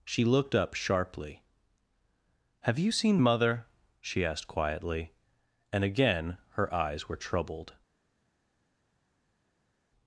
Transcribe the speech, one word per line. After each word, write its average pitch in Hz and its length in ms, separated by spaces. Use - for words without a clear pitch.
She - 220
looked 135 300
up 92 180
sharply. 82 680
"Have 120 180
you 202 120
seen 214 320
mother?" 117 480
she - 280
asked 78 200
quietly, 80 680
and 98 140
again 98 540
her 101 200
eyes 76 320
were 78 100
troubled. 82 600